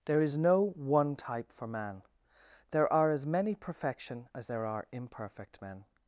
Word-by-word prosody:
There 150 0 +4
is 150 -1 +2
no 185 +5 +5
one 145 -1 +2
type 120 -3 -7
for 115 - -11
man. 105 -4 -7 0.7
There 155 -1 +3
are 155 0 +6
as 145 -1 -1
many 190 +7 +1
perfection 135 - -7
as 125 -3 -8
there 115 -2 -4
are 110 -1 -5
imperfect 110 -5 -12
men. 95 0 -14
135 Hz, 170 wpm, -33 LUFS, 115-155 Hz, 0.7 s, are